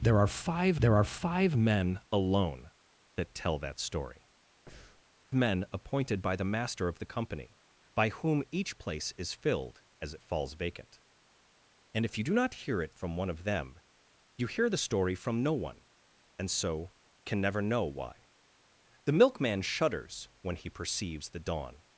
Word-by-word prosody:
There 115 -1 +7
are 100 0 +7
five 170 - +1
there 115 -2 +8
are 105 0 +8
five 175 - +2
men 100 -5 +4
alone 95 - +2 0.5
that - - -4
tell - - -1
that - - -7
story, - - -5 1.1
men 105 -7 +3
appointed 105 0 -2
by 95 0 +1
the 95 - -2
Master 110 -2 -1
of 85 -1 -4
the - - -7
Company, - - -7 0.4
by 110 0 +4
whom 145 +7 +1
each 185 +4 -3
place 75 0 -4
is - - -4
filled 65 - -2 0.2
as - - -7
it - - -16
falls - - -3
vacant, 85 +2 -7 0.9
and 110 +1 +1
if 110 -1 -4
you 105 - 0
do 175 - 0
not 250 +3 +2
hear - - -1
it 80 - -6
from 85 -2 -6
one 95 +1 -1
of 85 0 -6
them 95 -11 -3 0.6
you 125 - -1
hear 235 - +2
the - - +1
story 95 -5 +1
from 115 +6 -1
no 150 - +3
one 155 -6 -3 0.6
and 95 +1 -3
so 85 +1 -1 0.3
can 100 - -1
never 100 +2 +1
know 115 +3 +2
why 70 -6 -6 0.9
the 145 - +2
milkman 140 - +6
shudders 90 - -1
when - - -3
he - - -10
perceives 80 -3 -4
the 85 - -10
dawn. 75 -7 -5
100 Hz, 170 wpm, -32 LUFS, 90-125 Hz, 1.1 s, there